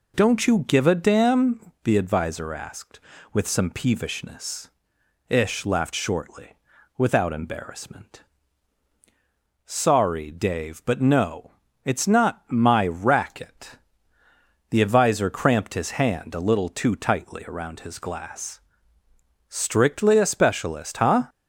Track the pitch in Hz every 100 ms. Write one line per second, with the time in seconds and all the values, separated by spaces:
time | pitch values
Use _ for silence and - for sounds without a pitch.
0 | _ - 214 226 - 220 135 135 139 180
1 | 190 214 233 254 254 233 - _ - 104
2 | 92 95 82 78 80 78 76 - - -
3 | - - - 107 - - 90 - 127 110
4 | 80 - - 73 - - - _ _ _
5 | _ _ _ 131 101 - 101 90 82 -
6 | - 87 - - - _ _ _ _ -
7 | 127 120 90 78 82 - - - - -
8 | - - _ _ _ _ _ _ _ _
9 | _ _ _ _ _ _ _ - 170 139
10 | 98 82 76 85 98 85 78 82 - 127
11 | 131 143 90 80 - _ _ _ - 131
12 | 196 226 220 - _ 120 120 117 95 85
13 | 104 135 92 - - _ - - _ _
14 | _ _ _ _ _ _ _ 113 104 123
15 | 123 98 95 - 143 117 - 92 80 -
16 | 135 85 - 85 92 110 90 - 127 95
17 | - 95 - 85 - 85 82 82 85 -
18 | 90 82 82 - - - _ _ _ _
19 | _ _ _ _ _ - - 110 135 -
20 | 208 214 202 - 147 - 87 78 - -
21 | 120 226 139 _